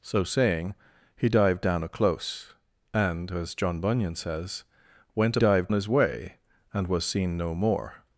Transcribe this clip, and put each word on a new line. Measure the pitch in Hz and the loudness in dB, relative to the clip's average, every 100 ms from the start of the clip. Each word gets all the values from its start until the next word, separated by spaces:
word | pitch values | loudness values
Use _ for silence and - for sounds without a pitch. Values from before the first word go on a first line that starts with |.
So | - 107 | 0 -2
saying, | 90 - 120 82 87 - _ _ _ | 0 2 2 2 -4 -10 _ _ _
he | _ 120 | _ 2
dived | 113 98 90 | 4 4 2
down | 95 87 | 0 0
a | 82 | -4
close, | - 104 78 - - - _ _ _ _ | 0 0 0 -6 -10 -16 _ _ _ _
and, | 107 95 85 87 | 0 0 -2 -6
as | 90 82 | -6 -6
John | - 92 85 | -4 -2 0
Bunyan | 98 123 92 | 0 0 -2
says, | 82 - 78 92 - - _ _ _ _ | -4 -6 -6 -6 -12 -14 _ _ _ _
"went | - 113 113 | 0 2 4
dived | 110 98 90 | 6 4 2
his | 104 101 | -2 2
way | 135 95 58 87 - _ _ _ | 2 2 -2 -12 -18 _ _ _
and | 101 87 | -4 0
was | 87 | -2
seen | - 101 92 85 | 0 -2 -2 -2
no | 85 82 | -4 0
more." | 107 98 55 - _ | 0 0 -4 -14 _